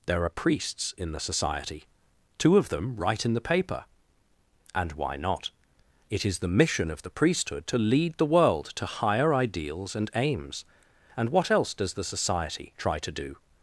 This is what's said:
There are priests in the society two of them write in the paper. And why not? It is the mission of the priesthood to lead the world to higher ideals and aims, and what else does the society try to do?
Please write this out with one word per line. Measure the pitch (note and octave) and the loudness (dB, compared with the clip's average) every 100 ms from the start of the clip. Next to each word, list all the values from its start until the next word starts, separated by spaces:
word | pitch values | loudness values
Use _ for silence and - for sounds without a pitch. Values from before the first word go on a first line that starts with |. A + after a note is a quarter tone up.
There | - F2 | 0 0
are | E2+ | 0
priests | - - D3+ - - - - | 0 2 2 -2 -6 -8 -6
in | E2+ | -6
the | D2+ | -4
society | - - D2+ D2 - D#2+ - _ _ _ _ - | -4 -2 -2 -2 -6 -12 -16 _ _ _ _ 2
two | D#3 G3 | 6 6
of | - | 4
them | D2 A2 A2+ | -2 -4 -2
write | F2 A2 A#2+ | 0 0 0
in | |
the | A2+ | 0
paper. | - F3 F#3 - - _ _ _ _ _ _ _ - | 0 -2 0 -6 -8 _ _ _ _ _ _ _ -6
And | F#2 F2 | -2 -2
why | D2+ C#2 C#2 | -2 -4 -2
not? | E2+ F2 - _ _ _ _ _ _ | -2 -2 -6 _ _ _ _ _ _
It | G2+ G#2 | -2 -2
is | F2 | -2
the | F2+ | 0
mission | G2 D#3+ - D#2+ | 4 4 2 -4
of | D#2 | -4
the | - | -10
priesthood | - F#3+ F3 - C#2+ - | 2 2 2 -4 -6 -4
to | B2 | 0
lead | G#2+ C3+ E3+ - | 4 4 2 0
the | D3+ | 4
world | E3+ D#3 D#2+ C#2+ - | 6 6 2 -4 -8
to | - | -8
higher | - G#2+ G#2+ D#3 | -2 2 2 2
ideals | C3+ B2+ F2 D2 D#2+ G2 | 2 0 -2 -6 -6 -6
and | A2 G#2+ A2+ | -4 -2 0
aims, | C#3+ A2+ C#2+ - - _ _ _ _ - | 0 -2 -6 -12 -14 _ _ _ _ -4
and | A#2 | 2
what | F3+ E3 | 2 4
else | G#3+ B2 | 2 2
does | - F#2+ | -2 -4
the | - | -2
society | F#2 G2 - F2+ D#2+ - - - | -6 -4 0 0 -2 -8 -14 -4
try | F#2+ D2+ | -2 -2
to | - | -6
do? | D2+ C#2 C#2 _ _ | -8 -8 -10 _ _